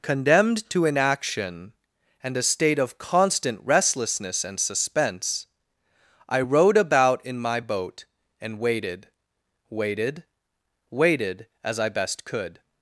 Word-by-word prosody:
Condemned 200 - +3
to 175 -3 +1
inaction 135 - -1 0.5
and 130 0 -6
a 125 - -2
state 150 +4 +3
of 125 -2 -2
constant 180 - +1
restlessness 90 - +1
and 95 +2 -10
suspense, 90 - -1 0.8
I 130 - 0
rowed 155 +12 +5
about 130 -10 +4
in 125 -1 -8
my 120 0 -2
boat, 110 -6 -7 0.3
and 110 0 -10
waited, 115 -6 -3 0.6
waited, 110 +9 -4 0.7
waited, 120 - 0 0.2
as 110 +1 -4
I 110 - +1
best 110 - -4
could. - - -8
130 Hz, 115 wpm, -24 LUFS, 110-155 Hz, 0.8 s, rowed